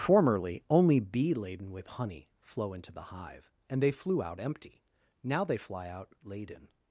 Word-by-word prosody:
Formerly 105 - +4
only 160 -3 +7
bee 125 - 0
laden 95 -1 -8
with 95 0 -12
honey 105 -11 -9
flow 105 -3 -6
into 90 -2 -14
the - - -15
hive, - - -15 0.2
and 130 +1 -1
they 140 - +6
flew 185 +6 -2
out 85 +2 -10
empty; 145 +7 -8 0.4
now - - 0
they - - -1
fly 90 -2 -10
out 95 +2 -13
laden. 100 0 -13
105 Hz, 175 wpm, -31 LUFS, 95-140 Hz, 0.4 s, only